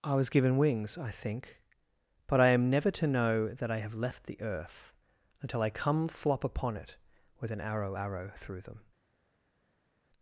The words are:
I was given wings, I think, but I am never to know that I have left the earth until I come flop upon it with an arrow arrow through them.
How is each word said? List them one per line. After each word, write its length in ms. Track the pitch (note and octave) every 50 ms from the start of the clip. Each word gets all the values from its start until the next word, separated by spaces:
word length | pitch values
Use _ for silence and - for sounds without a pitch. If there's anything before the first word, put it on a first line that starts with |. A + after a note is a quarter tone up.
| -
I 120 | D3 C#3
was 140 | C3+ C3 -
given 280 | - C#3+ B2+ C3 B2+
wings, 400 | C3+ D3 D3+ B2 A2 G#2+ G#2+ -
I 140 | F3+ C#3 A2+
think, 500 | - - - A2+ G#2 B2 - - - _ _ _ _ _ _ _ _ _ _ _ _ _ _
but 160 | - C#3+ B2+
I 60 | B2+
am 240 | B2+ B2 B2 B2 B2+
never 180 | C3 D3 - G3+
to 180 | - - E3
know 420 | D3 C3+ B2 A#2 A2+ A2+ A2 A2 G#2
that 200 | A#2+ C3 B2+ A2+
I 80 | A2+
have 160 | A2 G#2+ G#2+ A2
left 300 | A2 A#2 B2 - - -
the 180 | - G#2+ -
earth 540 | A2 A2 F#2+ D#2 E2 - - - - - _ _ _ _ _ _ _ _ _ _ -
until 180 | A#2+ - A#2+
I 80 | A2 A2
come 380 | G#2+ - - D3 D3+ D#3 D#3+
flop 360 | D#3+ - - - D3+ C#3 B2+ -
upon 320 | A#2+ - - - B2 G#2+
it 220 | F#2+ D2+ - - - _ _ _ _ _ _ _ _
with 100 | B2 G#2+
an 80 | A2 G#2
arrow 360 | D#2+ A2 G#2+ G#2+ G2+ F#2+ G2
arrow 360 | F#2 G2 G2+ G2 F2+ F#2 F#2+ -
through 260 | - - - G2 F#2
them. 240 | - - - A2 - _ _ _ _ _ _ _ _ _ _ _ _ _ _ _ _ _ _ _ _ _ _ _ _ _ _ _